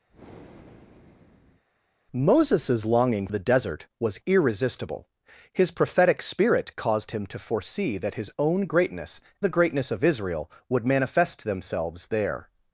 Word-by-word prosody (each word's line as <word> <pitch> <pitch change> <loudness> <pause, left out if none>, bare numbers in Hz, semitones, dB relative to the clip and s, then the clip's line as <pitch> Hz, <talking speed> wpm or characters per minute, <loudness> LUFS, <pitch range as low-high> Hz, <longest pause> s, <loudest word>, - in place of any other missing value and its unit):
Moses' 145 - +4
longing 115 -3 +2
the 105 -3 -4
desert 125 +1 +1
was 110 -2 -2
irresistible. 130 - 0 0.4
His 185 -2 +3
prophetic 180 +1 +3
spirit - - +2
caused 110 -1 -2
him 105 -3 -5
to - - -11
foresee - - -2
that - - -5
his - - -7
own 175 +6 +1
greatness 175 +4 -1 0.2
the 200 -5 -1
greatness 160 -6 +1
of - - -4
Israel 105 - 0 0.2
would 125 -2 0
manifest 135 +6 +2
themselves 90 -2 -4
there. 110 -2 -3
125 Hz, 120 wpm, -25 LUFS, 110-170 Hz, 0.4 s, Moses